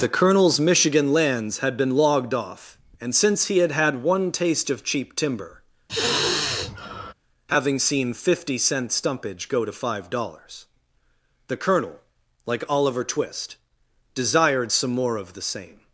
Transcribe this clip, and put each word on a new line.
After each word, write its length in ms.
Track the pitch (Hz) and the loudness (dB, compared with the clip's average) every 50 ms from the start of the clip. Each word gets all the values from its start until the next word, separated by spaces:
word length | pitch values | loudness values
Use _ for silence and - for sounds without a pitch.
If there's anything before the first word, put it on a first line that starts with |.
The 80 | 127 120 | 0 0
Colonel's 500 | - - 180 185 190 196 190 170 143 143 | 2 4 4 6 6 6 6 6 4 4
Michigan 540 | 151 170 175 - - 160 143 151 143 139 143 | 4 4 4 4 4 4 4 4 4 4 2
lands 460 | 160 160 143 131 117 110 107 107 - | 4 4 2 0 0 -2 -6 -4 -2
had 180 | 135 135 123 | -2 -2 0
been 180 | 110 135 131 127 | 0 0 2 4
logged 380 | 139 156 147 147 139 123 117 127 | 4 4 4 4 2 0 0 -2
off, 420 | 120 104 90 - - - - - _ _ _ - - | -4 -4 -6 -12 -16 -18 -20 -20 _ _ _ -18 -12
and 140 | 120 123 127 | -8 -2 0
since 360 | - - 208 208 196 - - | 2 2 2 2 0 -2 0
he 100 | 202 180 | 2 2
had 120 | 175 160 | 2 2
had 300 | 139 156 156 151 143 123 | 2 0 0 0 0 0
one 300 | 120 165 185 190 190 180 | 0 0 2 2 0 -2
taste 400 | 160 - 175 170 156 - - - | -2 -2 0 0 0 0 -2 -4
of 120 | 135 110 - | -4 -4 -4
cheap 320 | - - - - - - | -4 -4 -4 -4 -6 -4
timber, 460 | - 156 143 127 101 90 - - - _ _ _ _ _ _ - 453 453 480 - - - 359 359 - - - - - - - - - - - - - - - - _ _ _ _ _ _ - | -4 -2 -2 -2 -6 -8 -12 -16 -20 _ _ _ _ _ _ -4 -2 0 0 0 0 0 0 -2 -2 -2 -4 -4 -6 -6 -8 -10 -12 -14 -12 -12 -12 -14 -14 -16 _ _ _ _ _ _ 0
having 280 | 143 147 127 143 139 131 | 0 2 2 2 0 0
seen 360 | - - 147 139 127 123 117 | 0 0 0 0 0 -2 -4
fifty 420 | - - 180 170 - - - 135 | -2 0 0 0 2 0 -4 -4
cent 320 | 123 - - 147 135 123 110 | -2 0 0 0 -2 -2 -4
stumpage 580 | - - - 160 135 - - 107 95 90 - | -4 -2 -2 -2 -4 -2 -6 -10 -8 -8 -6
go 160 | - 139 123 | -2 -2 -2
to 80 | 110 104 | -2 -2
five 380 | 92 - - 120 110 101 92 92 | -6 -6 -4 -4 -4 -4 -6 -6
dollars, 560 | 107 123 113 92 78 - - - - - - _ _ _ _ _ _ _ _ _ _ _ _ _ _ _ _ | -4 -4 -4 -6 -8 -16 -20 -20 -20 -20 -20 _ _ _ _ _ _ _ _ _ _ _ _ _ _ _ _
the 100 | - 131 | -8 -8
Colonel, 400 | - - 185 190 165 117 85 76 - _ _ _ _ _ _ _ _ _ | -2 2 2 2 2 2 -2 -10 -16 _ _ _ _ _ _ _ _ _
like 180 | - 120 117 - - | -4 -4 -4 -2 0
Oliver 340 | 147 143 143 139 120 127 120 | 0 2 2 2 0 -2 -4
Twist, 520 | - - 147 123 92 - - - - - _ _ _ _ _ _ _ _ _ _ _ _ | -2 -2 -4 -4 -4 -6 -12 -12 -12 -14 _ _ _ _ _ _ _ _ _ _ _ _
desired 580 | 131 123 113 - 160 165 151 135 127 120 113 | -4 -2 2 4 4 4 4 2 0 0 0
some 220 | - - - 127 | -2 -2 0 0
more 240 | 123 127 127 120 113 | -2 0 0 -2 -2
of 160 | 107 95 90 | -4 -6 -10
the 100 | 92 98 | -12 -10
same. 380 | - - - 107 92 82 80 _ _ _ | -10 -8 -8 -10 -12 -16 -20 _ _ _